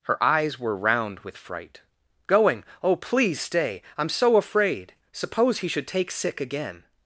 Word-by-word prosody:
Her -, -, -2 dB
eyes 155 Hz, -4 st, +3 dB
were 115 Hz, -4 st, -3 dB
round 110 Hz, -1 st, 0 dB
with -, -, -14 dB
fright. -, -, -13 dB, 0.5 s
"Going! 200 Hz, +1 st, +4 dB, 0.2 s
Oh, 185 Hz, +1 st, +3 dB
please 210 Hz, -, 0 dB
stay! 170 Hz, -1 st, -1 dB, 0.2 s
I'm 150 Hz, +2 st, -2 dB
so 235 Hz, +6 st, +4 dB
afraid. 200 Hz, -, 0 dB, 0.2 s
Suppose 235 Hz, 0 st, 0 dB
he 180 Hz, -, -4 dB
should 150 Hz, -3 st, -3 dB
take 185 Hz, -1 st, -2 dB
sick -, -, -3 dB
again! 140 Hz, -, -7 dB
160 Hz, 160 wpm, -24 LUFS, 120-200 Hz, 0.5 s, Going